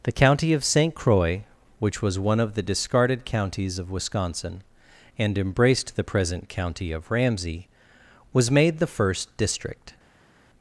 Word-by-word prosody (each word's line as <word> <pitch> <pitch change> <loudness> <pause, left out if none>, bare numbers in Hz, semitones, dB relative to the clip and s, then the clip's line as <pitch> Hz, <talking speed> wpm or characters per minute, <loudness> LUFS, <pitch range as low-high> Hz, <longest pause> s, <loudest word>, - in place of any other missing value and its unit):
The 120 - -1
county 140 +6 +5
of 155 -4 +2
Saint 155 +3 +3
Croix, 90 0 +2 0.3
which 105 -2 -2
was 100 -3 -1
one 105 +3 +1
of 115 -2 -1
the 105 - -2
discarded 125 +7 +1
counties 95 -5 -4
of 95 0 -9
Wisconsin, 90 -1 -5 0.6
and 105 -2 0
embraced 120 +6 +2
the - - -1
present 90 -4 -3
county 90 -1 -6
of 80 +4 -9
Ramsey, 95 -8 -1 0.7
was 125 -2 +4
made 155 +4 +4
the 170 - +2
first 95 - -1
district. - - -4
105 Hz, 145 wpm, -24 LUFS, 90-125 Hz, 0.7 s, county